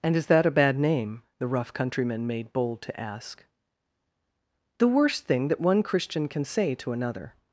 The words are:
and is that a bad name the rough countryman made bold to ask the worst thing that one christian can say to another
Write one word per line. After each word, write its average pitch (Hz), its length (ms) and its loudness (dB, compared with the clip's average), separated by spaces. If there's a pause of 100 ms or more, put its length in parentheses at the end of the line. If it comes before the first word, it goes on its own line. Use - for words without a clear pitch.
and 165 120 2
is 160 120 -2
that 160 200 6
a 165 60 4
bad 139 260 4
name 123 460 0 (160)
the 131 80 -4
rough 127 260 -2
countryman 120 540 -2
made 117 260 -6
bold 120 300 -2
to - 160 -10
ask 107 460 -12 (1300)
the 240 100 4
worst 277 380 2
thing 131 220 0
that 160 140 -2
one 190 220 4
christian 160 440 -2
can 143 180 -4
say 170 300 -2
to - 160 -8
another 120 440 -6 (180)